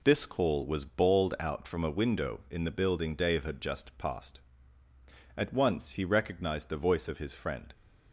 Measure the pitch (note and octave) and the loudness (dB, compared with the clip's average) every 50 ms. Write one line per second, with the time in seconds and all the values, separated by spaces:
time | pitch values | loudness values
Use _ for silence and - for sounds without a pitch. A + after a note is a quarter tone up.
0 | _ C#3 D3 - - - - - F2+ D#2+ D2+ C#2+ C2 C2+ D#2 D2 C2+ C2+ - - | _ 6 6 6 2 -8 -2 0 2 2 2 0 0 -2 -2 -2 -4 -6 0 2
1 | F2+ F#2 F#2+ G2 F#2+ F2+ - - D#2+ D#2 C#2+ - - - - E2+ E2 D#2 D2 F2+ | 4 6 6 6 4 2 0 -4 -4 -4 -4 -6 -8 -8 -4 -2 -2 -2 0 0
2 | A2+ B2 A2 E2 D2 C2 A1 - - - - E2+ E2 E2 D#2+ - F#2+ F#2+ F2+ E2 | 0 0 0 0 -2 -4 -6 -8 -12 -10 -6 -4 -4 -2 0 0 0 0 2 0
3 | E2+ D#2 D#2 - F2 F2 E2+ D#2 C#2+ D#2 C#2+ B1 - C#2+ C#2 - - - - - | -2 -4 -2 0 2 2 2 0 0 -4 -8 -6 -6 -6 -4 -6 -8 -12 -12 -6
4 | - D2+ B1+ G#1+ - - - - - - - _ - - - - _ _ - - | -6 -4 -4 -6 -12 -16 -18 -20 -20 -20 -20 _ -20 -20 -20 -20 _ _ -20 -20
5 | - - - - - - - - G#2 - - B2+ C3+ B2 F#2 - - - - - | -20 -20 -20 -20 -20 -14 -4 -4 -4 -2 2 2 4 4 2 0 -6 -6 -4 -4
6 | F#2+ F2 G2+ G#2+ A2 - F#2+ - F2+ D#2+ D2+ D2+ - - D#2+ D2 D#2 F2+ F2+ D#2+ | 0 2 2 2 2 0 -10 -6 -4 -4 -2 -4 -4 -6 -6 0 2 2 2 2
7 | - - D2 - D#2 C#2 - - - E2 C#2 B1 - - - - - - - - | 0 -6 -6 -6 -8 -10 -10 -8 -6 -6 -6 -6 -10 -16 -20 -20 -20 -20 -20 -20
8 | _ - | _ -20